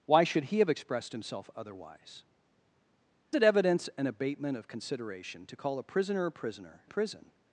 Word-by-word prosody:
Why 155 +3 +9
should 165 -3 +1
he 210 +11 -1
have 215 - +7
expressed - - -2
himself - - -9
otherwise? - - -15 1.1
It 300 - +5
evidence 195 -5 +6
an 135 0 0
abatement 140 +1 -3
of 110 - -14
consideration 105 -7 -8
to - - -15
call 140 -1 -3
a 130 - -6
prisoner 195 -1 0
a 170 - -2
prisoner, 95 - -10
a - - -31
prison? 210 -2 -4
145 Hz, 165 wpm, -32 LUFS, 115-185 Hz, 1.1 s, Why